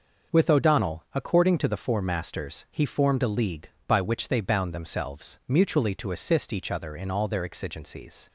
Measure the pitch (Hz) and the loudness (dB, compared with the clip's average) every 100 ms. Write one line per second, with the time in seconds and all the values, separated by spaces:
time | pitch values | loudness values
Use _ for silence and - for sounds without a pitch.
0 | _ _ _ 165 156 147 156 147 90 80 | _ _ _ 2 4 4 6 4 2 -4
1 | _ 135 - 175 175 175 110 101 - 110 | _ -6 2 4 6 4 0 -2 0 0
2 | 92 87 85 90 71 - - - 147 - | 0 -2 -2 -6 -6 -8 -8 -2 -2 2
3 | 139 135 117 107 107 80 - _ - 107 | 2 2 0 0 0 -2 -12 _ 0 0
4 | 95 113 - 123 98 104 90 85 82 - | 2 -2 0 -2 0 0 0 -4 -4 -4
5 | 71 71 - - - 143 196 151 113 95 | -4 -8 -12 -12 0 2 4 2 2 -2
6 | 104 90 - 160 - 101 - 87 80 76 | -4 -2 0 0 0 -4 -4 -4 -6 -6
7 | 95 95 107 98 87 - 90 80 73 73 | -4 -2 0 -2 -4 -6 -6 -6 -10 -10
8 | 58 - - | -12 -14 -12